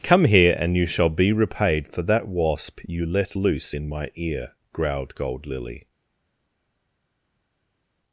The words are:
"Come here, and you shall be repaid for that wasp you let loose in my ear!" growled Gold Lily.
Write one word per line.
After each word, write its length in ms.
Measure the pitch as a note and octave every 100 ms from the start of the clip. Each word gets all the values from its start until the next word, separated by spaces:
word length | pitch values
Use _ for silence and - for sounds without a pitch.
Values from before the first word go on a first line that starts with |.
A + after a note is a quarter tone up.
"Come 220 | - F#3
here, 300 | C#3+ G2+ F2 D2+
and 180 | E2+
you 120 | F2+ F2
shall 220 | - E2
be 220 | D#2+ F#2+
repaid 560 | A2 G#2 - G2+ D#2 D2
for 140 | -
that 240 | E2+ A2 -
wasp 540 | F2 D#2+ D2 - - -
you 180 | E2+
let 320 | E2 F#2+ F#2+
loose 400 | G2 G2 D2 -
in 160 | D2 D2+
my 220 | D2 D2
ear!" 380 | - E2 C#2+ B1 _ _
growled 440 | - D#2 C#2 C2
Gold 320 | - C2+ C2 C#2+
Lily. 380 | C2 A#1+ A#1 _ _ _ _ _ _ _ _ _ _ _ _ _ _ _ _ _ _ _ _ _ _ _